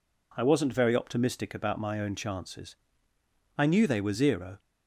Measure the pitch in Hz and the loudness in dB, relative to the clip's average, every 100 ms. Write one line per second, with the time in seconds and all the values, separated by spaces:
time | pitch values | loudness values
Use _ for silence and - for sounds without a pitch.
0 | _ _ _ - 120 151 143 127 120 120 | _ _ _ -2 2 4 2 2 2 2
1 | - 123 123 - 104 - 107 101 107 107 | 0 -2 -2 -2 -10 -6 -4 -4 -6 -4
2 | 104 95 110 95 87 - 95 - _ _ | -6 -6 -6 -8 -10 -16 -18 -20 _ _
3 | _ _ _ _ _ - 147 185 220 107 | _ _ _ _ _ 0 2 4 4 2
4 | 101 101 143 98 92 101 _ _ | 0 2 2 0 -6 -16 _ _